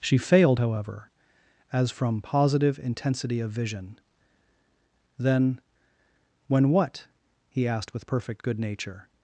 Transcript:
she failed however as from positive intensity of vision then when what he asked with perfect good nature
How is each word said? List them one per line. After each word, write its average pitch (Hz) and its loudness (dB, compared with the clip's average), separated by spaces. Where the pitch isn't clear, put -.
she - 2
failed 147 4
however 107 -4
as 127 0
from 117 -2
positive 143 2
intensity 123 -4
of 113 -4
vision 107 -8
then 131 2
when 135 4
what 160 0
he 123 -2
asked 113 -4
with - -10
perfect 120 -4
good 117 -4
nature 101 -8